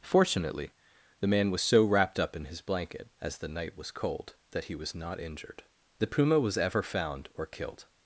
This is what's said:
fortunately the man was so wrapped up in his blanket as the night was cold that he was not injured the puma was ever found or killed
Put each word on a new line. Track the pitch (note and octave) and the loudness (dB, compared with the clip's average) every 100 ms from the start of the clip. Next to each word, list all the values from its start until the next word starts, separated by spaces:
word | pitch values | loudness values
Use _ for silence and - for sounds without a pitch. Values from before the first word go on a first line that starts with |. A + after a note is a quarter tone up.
fortunately | - F#3 F#3 G2 D#2+ - D2 _ _ _ _ _ | 6 6 6 2 -2 -4 -8 _ _ _ _ _
the | G2+ | 2
man | G2+ G2+ | 4 2
was | F#2 | 0
so | - A#2 | 6 6
wrapped | G#2+ G2+ F#2+ - | 6 4 4 0
up | E2 E2+ | -2 -4
in | |
his | C#2+ E2 | -10 -10
blanket | - F#2 E2+ - - _ | -4 -4 -4 -10 -14 _
as | D#2+ - | -10 -8
the | D#2 | -8
night | D#2+ E2 - | -6 -8 -10
was | - | -14
cold | - G2 D#2 - _ _ | -6 -4 -4 -10 _ _
that | F2+ | -8
he | - | -6
was | D#2+ - | -8 -8
not | E2 E2+ F2 | -8 -8 -8
injured | D#2+ D2+ - - _ _ _ _ | -8 -10 -14 -18 _ _ _ _
the | A2 | -2
puma | - D3 D#3+ | 2 4 4
was | A2+ F#2+ | 4 2
ever | F2+ - | 0 0
found | - G2 D#2+ C#2 C#2 | -2 -4 -4 -6 -10
or | - D#2 | -10 -10
killed | - C2 A1+ - _ | -6 -8 -8 -20 _